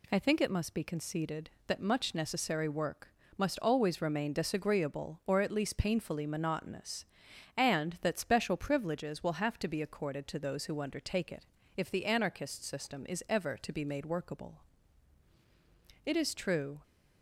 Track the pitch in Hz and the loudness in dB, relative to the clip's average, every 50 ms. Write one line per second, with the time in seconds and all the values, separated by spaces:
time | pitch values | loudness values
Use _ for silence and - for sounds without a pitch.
0 | - - 214 190 - 277 302 320 302 - 196 175 160 - _ 170 151 - 175 160 | -2 2 0 4 6 4 6 6 4 2 2 0 -2 -2 _ -6 -4 -4 -6 -6
1 | - - - 165 156 151 151 156 160 - _ _ _ - 196 - 180 196 240 262 | -6 -4 -2 -2 -2 -2 -4 -8 -8 -12 _ _ _ -2 -2 0 2 2 2 2
2 | - - - 165 156 - - 160 - - 165 156 160 151 143 156 156 139 - _ | 0 -2 -2 -2 -2 -2 -2 -4 -2 -2 0 0 0 0 0 0 -2 -2 -4 _
3 | - - _ _ _ - - - 190 175 - - - 226 247 269 226 185 160 - | -18 -20 _ _ _ -16 -2 -2 -2 0 0 0 2 4 4 6 4 4 2 2
4 | 165 156 151 147 147 147 139 165 160 - - 196 180 202 208 196 160 143 - 151 | 0 0 0 0 0 0 0 0 0 2 0 0 2 4 4 4 2 0 -2 -4
5 | 147 156 156 - _ - 190 190 202 - 208 214 208 - - - - 208 226 226 | -8 -8 -10 -8 _ 4 4 4 4 2 2 0 0 0 0 0 2 2 2 2
6 | - - 160 147 151 147 151 156 165 160 160 - - - - - - - - - | 0 0 -2 -2 -2 -2 -2 0 0 0 0 -2 -4 -10 -14 -12 -10 -10 -12 -12
7 | - _ _ - - - - - - - _ - 262 254 202 156 151 170 170 - | -12 _ _ -20 -20 -20 -20 -20 -20 -8 _ 4 4 6 6 4 2 -2 -4 0
8 | - 175 160 - - - 233 240 - - 185 - - - 285 285 220 165 151 - | 0 0 0 0 4 4 4 4 6 2 0 -2 2 2 2 2 2 0 -2 -2
9 | - 147 151 - - 175 160 156 208 233 233 - - 170 151 156 151 - - - | -4 -6 -6 -2 -2 -2 0 2 0 -2 0 -2 -4 -2 -2 -2 -4 -4 -6 -6
10 | 156 143 135 143 139 - - 151 143 139 135 147 - - 156 147 143 156 - 139 | -6 -4 -4 -6 -8 -6 -6 -4 -2 -2 -2 -2 -4 -4 -4 -4 -4 -4 -6 -8
11 | _ - - 185 165 - - - - _ _ _ _ _ _ - 180 - - 190 | _ -2 -2 -2 -2 -2 -10 -14 -14 _ _ _ _ _ _ -4 -4 0 0 0
12 | - 202 220 233 220 175 - - 147 - - - - - - 139 - - - 139 | 2 2 2 2 2 0 0 -4 -8 -8 -8 -10 -8 -8 -8 -8 -8 -8 -10 -10
13 | - - 180 165 - - 220 214 170 147 117 - - - 151 151 147 143 143 139 | -6 -6 -6 -6 -2 0 0 2 2 0 -4 -4 -6 -6 -4 -4 -2 -2 -4 -4
14 | 143 156 170 180 - - 151 - 123 127 160 - - _ _ _ _ _ _ _ | -4 -2 -4 -4 -4 -6 -10 -10 -10 -14 -14 -18 -20 _ _ _ _ _ _ _
15 | _ _ _ _ _ _ _ _ _ _ _ _ _ _ _ _ _ - - - | _ _ _ _ _ _ _ _ _ _ _ _ _ _ _ _ _ -20 -20 -6
16 | _ 285 311 330 302 - - - - 208 180 151 139 139 143 147 - _ _ _ | _ 0 2 2 2 0 -2 -4 0 0 2 2 0 -2 -8 -12 -16 _ _ _
17 | _ _ _ _ | _ _ _ _